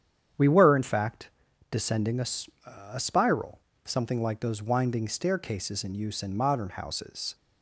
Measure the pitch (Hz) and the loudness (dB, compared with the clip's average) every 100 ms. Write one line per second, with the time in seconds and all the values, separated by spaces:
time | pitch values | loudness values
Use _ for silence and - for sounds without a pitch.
0 | _ _ _ - 143 170 170 139 - 107 | _ _ _ 2 6 8 8 8 2 0
1 | 107 - - _ _ _ _ 120 - 113 | -2 -6 -20 _ _ _ _ -4 0 0
2 | 107 123 117 - - _ - 107 98 117 | 0 -2 -4 -6 -10 _ -20 -18 -12 -8
3 | - 175 233 143 - - _ _ - 131 | 0 2 2 0 -2 -14 _ _ -6 -4
4 | 117 123 113 110 120 104 107 123 127 117 | -2 -2 -2 -2 -4 -4 0 0 2 0
5 | 110 - 175 190 - 101 - 104 98 98 | -4 -2 -2 -2 -4 -6 -6 -6 -6 -6
6 | 107 - 98 98 135 135 95 - 78 - | -6 -6 -6 0 0 0 -4 -8 -8 -10
7 | - - - - _ _ | -10 -12 -12 -12 _ _